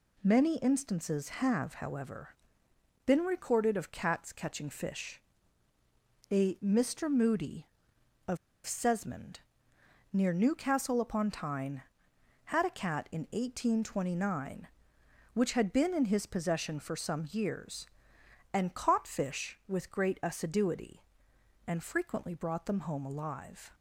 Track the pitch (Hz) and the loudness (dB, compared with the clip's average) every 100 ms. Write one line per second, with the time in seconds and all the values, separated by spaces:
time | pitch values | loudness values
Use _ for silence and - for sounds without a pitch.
0 | _ _ 190 233 311 320 247 277 - 175 | _ _ 6 6 6 4 2 2 0 -4
1 | - 151 139 - 262 202 127 - 143 143 | -2 -4 -4 -2 0 2 -2 -6 -6 -6
2 | 123 110 143 _ _ _ _ _ _ _ | -8 -12 -16 _ _ _ _ _ _ _
3 | - 277 359 359 - 233 220 196 - - | 4 4 4 -2 2 4 4 0 -4 -2
4 | 175 165 - - 165 - 147 - - - | 0 0 -4 -8 -8 -6 -10 -6 -8 -6
5 | - - _ _ _ _ _ _ _ _ | -12 -14 _ _ _ _ _ _ _ _
6 | _ _ _ 196 190 - 202 214 247 - | _ _ _ 4 4 2 2 4 2 -2
7 | 320 269 226 214 147 - - _ _ _ | 0 4 4 2 -2 -8 -14 _ _ _
8 | _ _ - 175 _ _ - - 240 226 | _ _ -6 -6 _ _ -10 0 2 2
9 | - 85 - - _ _ _ _ _ _ | -4 -10 -12 -18 _ _ _ _ _ _
10 | _ 196 190 170 240 330 269 269 - 247 | _ 2 2 4 2 2 0 0 2 0
11 | 233 214 208 - 151 139 135 135 - _ | 0 0 -2 -2 -4 -4 -4 -8 -12 _
12 | _ _ _ _ - 311 359 - 185 151 | _ _ _ _ -2 0 0 -2 -2 -2
13 | - 160 - 190 247 - 240 226 220 202 | -4 -8 -4 -4 -4 -2 0 2 0 -2
14 | 180 175 202 165 135 - - _ _ _ | -2 0 0 -2 -6 -12 -18 _ _ _
15 | _ - - 214 247 254 202 254 349 349 | _ -20 -6 0 2 2 2 4 2 2
16 | 226 208 - 190 160 160 - 147 - 160 | 2 2 0 -2 0 0 -2 -6 -6 -6
17 | - 151 156 208 190 135 - - - - | -4 -4 -4 -2 -2 -4 -10 -14 -14 -20
18 | - - - - _ 196 185 - - 392 | -20 -20 -20 -20 _ -2 -2 0 2 2
19 | - - 139 - - - - 185 - - | 0 -4 -2 -4 -10 -12 -4 -4 -2 0
20 | 190 - 170 - 165 190 196 - - - | 0 0 -4 -4 -2 2 2 0 -8 -18
21 | _ _ _ _ _ _ - 170 - 339 | _ _ _ _ _ _ -6 -6 -2 -4
22 | - - - 170 165 165 - 202 165 143 | -2 -6 -6 -6 -4 -4 -2 -4 -2 -4
23 | 135 143 156 131 - 180 - - | -4 -6 -6 -8 -12 -16 -20 -20